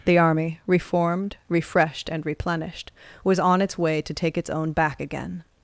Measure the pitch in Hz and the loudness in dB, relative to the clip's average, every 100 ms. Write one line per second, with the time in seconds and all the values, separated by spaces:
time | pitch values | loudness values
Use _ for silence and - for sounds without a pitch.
0 | - 170 165 156 165 160 - 180 - 175 | 4 4 4 2 -2 -6 0 0 2 0
1 | 170 180 202 - _ 170 - 185 160 - | 0 -2 -6 -10 _ -2 2 2 2 -2
2 | - 160 151 151 175 165 160 - - _ | -8 -6 -6 -6 -4 -4 -6 -12 -18 _
3 | - - 190 185 180 185 196 - 165 156 | -20 -4 0 4 4 4 2 0 0 0
4 | - 156 165 170 - 156 156 156 156 - | -4 -2 -2 -2 -4 -4 -2 0 0 -2
5 | 143 135 135 180 - _ | -8 -8 -8 -10 -14 _